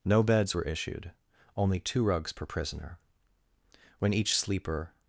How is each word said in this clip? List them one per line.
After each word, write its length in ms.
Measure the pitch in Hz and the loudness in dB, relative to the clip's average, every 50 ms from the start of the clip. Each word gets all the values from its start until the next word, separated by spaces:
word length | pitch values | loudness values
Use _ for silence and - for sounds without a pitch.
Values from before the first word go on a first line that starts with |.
| _ | _
No 200 | 98 104 110 110 | 4 4 4 6
beds 320 | 110 113 110 101 95 - | 6 4 4 4 2 -2
were 80 | 87 | -2
issued, 500 | - 69 80 - - - - - - 92 - _ _ _ _ _ - _ _ | -2 -2 -4 -4 -6 -8 -8 -10 -12 -14 -18 _ _ _ _ _ -20 _ _
only 200 | 101 101 98 95 | 0 2 2 2
two 260 | 90 - - - 127 113 | 0 -2 -2 0 2 2
rugs 260 | 104 90 82 78 - | 2 2 0 -2 -6
per 140 | - - - | -10 -10 -12
prisoner. 540 | - - 85 73 - - 73 73 73 85 - _ _ _ _ _ _ _ _ _ _ _ _ _ _ - _ - - _ | -6 -4 -4 -4 -4 -8 -10 -12 -12 -14 -18 _ _ _ _ _ _ _ _ _ _ _ _ _ _ -20 _ -20 -20 _
When 160 | _ 101 101 101 | _ 0 2 2
each 240 | 104 104 - - | 2 0 2 0
sleeper 560 | - - - 98 92 - - 80 78 80 80 _ _ _ | -2 0 0 -2 -2 -2 -4 -4 -4 -6 -8 _ _ _